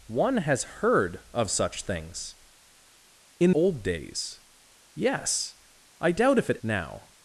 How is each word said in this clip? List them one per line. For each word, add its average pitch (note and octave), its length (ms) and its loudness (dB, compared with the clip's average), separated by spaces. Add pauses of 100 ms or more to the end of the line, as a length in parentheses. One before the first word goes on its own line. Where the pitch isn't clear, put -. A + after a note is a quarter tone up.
One F#3 300 0
has D3 260 0
heard C#3 580 0 (120)
of A2+ 180 0
such - 320 -2
things.' E2 520 -8 (1040)
'In F3+ 140 6
old D#3+ 300 2
days.' - 580 -6 (520)
'Yes. - 640 -2 (440)
I E3+ 100 4
doubt F3 280 4
if - 120 0
it A#2+ 120 0
now. F2+ 480 -4 (140)